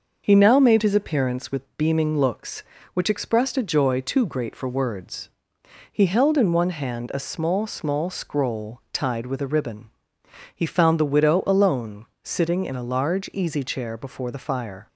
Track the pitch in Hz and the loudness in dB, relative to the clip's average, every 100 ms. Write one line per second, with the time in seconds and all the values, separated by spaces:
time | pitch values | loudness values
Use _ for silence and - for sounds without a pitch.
0 | _ _ - 202 202 269 254 226 214 202 | _ _ 4 6 8 6 6 4 4 0
1 | - 147 131 123 - 135 _ - 156 160 | 0 -2 0 -2 -4 -8 _ -2 0 2
2 | 156 156 131 - - - - - - - | 0 2 0 -2 -12 -14 -16 -20 -6 -4
3 | 175 208 - 226 262 - 202 151 139 127 | -2 -4 0 0 0 -2 0 2 2 0
4 | - 269 196 131 117 - 127 127 131 101 | 0 -2 0 -2 -6 -6 -6 -2 -2 -4
5 | 90 - - _ _ _ _ - - - | -10 -14 -16 _ _ _ _ -20 -12 0
6 | 190 202 285 302 196 170 175 160 131 120 | 2 4 2 4 2 2 0 -2 -4 -4
7 | 120 139 - - 165 190 214 - 151 147 | -6 -8 -8 -4 -2 -2 -4 -6 -4 -2
8 | 180 - - 147 131 110 107 117 _ - | -4 -6 -4 -2 -2 -2 -8 -14 _ -4
9 | 139 117 123 131 135 151 120 107 107 _ | -2 -2 -4 -6 -2 -2 -2 -10 -16 _
10 | _ _ _ - - _ 165 - 165 160 | _ _ _ -20 -20 _ -2 2 4 4
11 | 147 147 151 175 - 196 196 131 110 104 | 2 4 4 4 2 2 2 2 -4 -12
12 | - _ - - 165 180 185 131 123 127 | -16 _ -8 -2 0 0 -2 -6 -2 -2
13 | 143 190 190 190 175 143 135 - 117 113 | 0 -2 -4 -4 -2 -2 -4 -6 -6 -8
14 | 135 - 123 120 - 131 113 95 - | -10 -6 -4 -4 -2 -4 -4 -10 -16